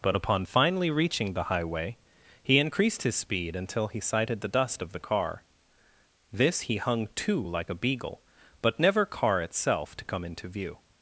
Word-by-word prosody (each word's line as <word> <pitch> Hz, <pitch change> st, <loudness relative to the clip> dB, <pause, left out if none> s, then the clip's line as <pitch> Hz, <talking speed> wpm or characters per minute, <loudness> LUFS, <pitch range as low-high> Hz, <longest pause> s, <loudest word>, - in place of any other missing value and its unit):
But -, -, +2 dB
upon 95 Hz, -1 st, +1 dB
finally 170 Hz, -, +4 dB
reaching 150 Hz, -, +1 dB
the -, -, -3 dB
highway, 85 Hz, +3 st, -2 dB, 0.4 s
he 135 Hz, +1 st, +6 dB
increased 175 Hz, +9 st, +2 dB
his 125 Hz, -4 st, +1 dB
speed 90 Hz, -3 st, -2 dB
until 100 Hz, +4 st, -3 dB
he 110 Hz, -, -7 dB
sighted 110 Hz, +1 st, 0 dB
the 110 Hz, -, -3 dB
dust 130 Hz, +3 st, 0 dB
of 90 Hz, -, -8 dB
the -, -, -7 dB
car; -, -, -2 dB, 0.9 s
this 150 Hz, +8 st, +3 dB
he 115 Hz, -, -2 dB
hung 115 Hz, 0 st, -1 dB
to 170 Hz, -, -1 dB
like 85 Hz, -1 st, -5 dB
a -, -, -4 dB
beagle, 125 Hz, +8 st, -3 dB, 0.4 s
but 115 Hz, 0 st, +2 dB
never 195 Hz, +5 st, +5 dB
car 95 Hz, -, +1 dB
itself 85 Hz, -, -1 dB
to -, -, -10 dB
come 95 Hz, -2 st, -5 dB
into 85 Hz, +1 st, -10 dB
view. 95 Hz, +1 st, -8 dB
110 Hz, 180 wpm, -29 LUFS, 90-140 Hz, 0.9 s, he